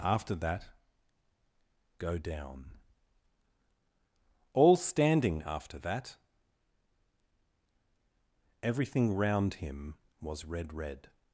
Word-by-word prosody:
After 105 +3 0
that 80 +1 -4 1.3
go 85 -1 -3
down 70 -5 -11 1.8
all 160 +7 +10
standing 150 - +3
after 75 0 -8
that! - - -6 2.5
Everything 120 -1 +1
round 100 -1 +1
him 75 -4 -10 0.3
was 75 +1 -9
red 85 0 -8
red. 75 -3 -10
85 Hz, 75 wpm, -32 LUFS, 75-110 Hz, 2.5 s, all